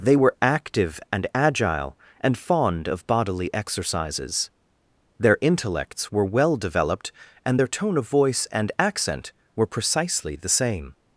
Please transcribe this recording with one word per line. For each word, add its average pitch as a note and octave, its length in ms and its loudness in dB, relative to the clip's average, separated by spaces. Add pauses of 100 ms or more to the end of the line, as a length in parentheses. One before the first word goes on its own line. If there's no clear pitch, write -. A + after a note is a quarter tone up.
They C3 120 8
were C3 280 6
active A#2+ 560 0 (140)
and F#2+ 220 -2
agile, G#2+ 640 0 (240)
and B2+ 160 2
fond G2 500 0
of - 180 -4
bodily G2 460 -2
exercises; D#2+ 960 -6 (680)
their A2 240 4
intellects G#2+ 680 -2
were G#2 140 2
well C3+ 320 2
developed, F2 560 -2 (320)
and B2+ 160 2
their C3 80 4
tone G3 320 -2
of A#2+ 100 -2
voice C#3 440 2
and G#2+ 260 -2
accent A#2+ 540 -2 (240)
were A2 100 2
precisely A#2 680 -4
the D2 120 -10
same. F2+ 460 -2 (220)